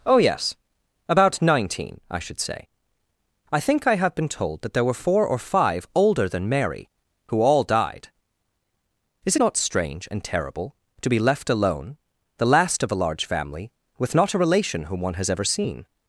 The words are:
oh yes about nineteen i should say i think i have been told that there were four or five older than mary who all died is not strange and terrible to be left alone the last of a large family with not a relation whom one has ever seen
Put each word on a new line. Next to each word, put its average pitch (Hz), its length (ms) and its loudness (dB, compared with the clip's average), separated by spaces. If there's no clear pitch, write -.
oh 254 140 6
yes 131 380 2
about 185 360 4
nineteen 113 640 0
i - 80 -6
should - 220 -8
say - 300 -8
i 151 80 2
think 285 260 0
i 226 120 4
have 180 180 0
been 156 140 -2
told 78 320 -6
that - 120 -8
there 120 120 2
were 127 180 -2
four 196 240 2
or 131 100 -2
five 107 560 0
older 180 340 4
than 92 220 -4
mary 113 400 -4
who 110 140 0
all 135 220 4
died - 460 -2
is 190 140 0
not 233 180 2
strange 80 520 -4
and 101 140 -6
terrible 85 520 -6
to 127 80 -2
be 117 100 2
left 131 300 0
alone 101 480 0
the 117 80 0
last 151 380 4
of 107 80 -4
a 95 100 -2
large 80 240 -2
family 76 460 -6
with 123 160 -4
not 180 200 2
a 202 40 -2
relation 180 460 0
whom 90 160 -6
one 90 140 -4
has 92 160 -4
ever 95 140 -2
seen 101 420 -6